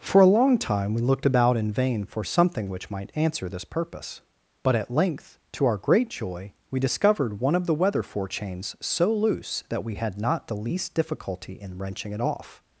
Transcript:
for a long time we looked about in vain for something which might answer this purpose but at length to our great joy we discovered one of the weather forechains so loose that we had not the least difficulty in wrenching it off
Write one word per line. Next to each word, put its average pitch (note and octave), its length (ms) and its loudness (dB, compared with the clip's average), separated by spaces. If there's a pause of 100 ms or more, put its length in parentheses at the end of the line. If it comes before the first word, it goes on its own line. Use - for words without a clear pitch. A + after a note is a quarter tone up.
for - 180 6
a F#3+ 60 12
long A#3 320 6
time G#2 360 0
we A#2 80 0
looked C3 240 2
about B2 300 6
in G#2+ 160 0
vain B2 340 0
for A2 200 -6
something E3+ 420 0
which F#2 240 -8
might G2 240 -8
answer D3+ 320 -2
this F2+ 160 -8
purpose - 580 -8 (400)
but B2+ 140 2
at A2 160 -2
length D#3+ 480 -2 (140)
to C#3+ 120 0
our A2 120 2
great G#3 320 2
joy F#2 420 -8 (180)
we C3 120 -2
discovered C#3 580 0
one C3+ 160 0
of F3+ 100 -2
the E3+ 80 0
weather D#3+ 300 0
forechains F#2+ 800 -6
so - 320 0
loose - 560 -2
that G2+ 160 -4
we A2+ 100 -4
had G#2 240 -4
not B2+ 280 -2
the A2 80 -4
least A#2+ 380 -6
difficulty - 600 -4
in F#2 240 -12
wrenching G2 340 -8
it G#2 80 -6
off - 420 -6 (200)